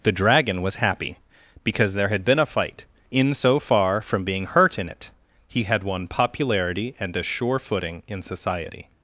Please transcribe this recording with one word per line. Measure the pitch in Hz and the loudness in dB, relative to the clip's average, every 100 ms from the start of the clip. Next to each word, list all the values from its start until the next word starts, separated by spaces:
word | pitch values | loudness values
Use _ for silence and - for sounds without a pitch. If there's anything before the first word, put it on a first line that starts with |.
The | 107 | 0
dragon | 92 101 139 127 92 | 2 4 4 4 -2
was | 95 | -2
happy | - 107 92 85 - _ _ _ - | 0 0 0 -8 -10 _ _ _ -6
because | - - 104 | -4 0 0
there | 98 101 | 2 0
had | 104 | 0
been | 95 139 | 2 2
a | |
fight, | 151 - 85 - - _ _ | 2 -2 -4 -8 -20 _ _
in | 131 135 | 0 2
so | 143 127 143 | 2 2 2
far | - 110 95 104 | 2 2 4 0
from | - 101 | -2 -2
being | 95 95 | -2 -6
hurt | 95 170 185 - | 0 2 2 0
in | 87 | -8
it | - - _ _ _ _ | -10 -18 _ _ _ _
he | 123 | -4
had | 98 110 | 0 0
won | 98 92 90 | 0 -4 -4
popularity | - 123 - 139 104 90 90 117 - | 0 0 0 0 0 0 -2 -6 -6
and | 98 90 | -6 -4
a | |
sure | 85 - 123 131 | -6 -4 -2 -2
footing | - 101 85 85 - | -2 -4 -4 -10 -10
in | 98 | -10
society. | - 92 101 90 78 - - _ | -8 -6 -4 -4 -8 -12 -20 _